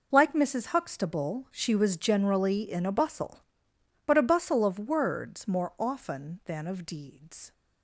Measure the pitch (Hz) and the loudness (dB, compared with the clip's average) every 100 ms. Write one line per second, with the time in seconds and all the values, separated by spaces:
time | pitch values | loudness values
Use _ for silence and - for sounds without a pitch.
0 | _ 269 302 311 285 254 - 339 330 - | _ 6 6 4 0 0 0 -2 -2 -6
1 | 175 160 143 240 262 - - 208 208 175 | -4 -2 -4 -4 -10 -6 0 2 2 0
2 | - 208 202 196 190 202 220 175 185 196 | 0 2 2 2 2 0 -4 -4 -2 0
3 | 302 - - - _ _ _ _ _ _ | -2 -2 -10 -10 _ _ _ _ _ _
4 | - 294 240 339 - 269 208 185 214 311 | 4 4 6 2 4 2 2 0 -2 0
5 | 220 123 233 - - 185 175 - 233 269 | 0 -2 -8 -10 -2 -2 -2 -4 -4 -4
6 | - 135 143 175 - 156 160 190 170 151 | -8 -8 -8 -12 -10 -8 -6 -8 -10 -12
7 | 139 135 156 - - _ _ _ | -14 -20 -20 -20 -20 _ _ _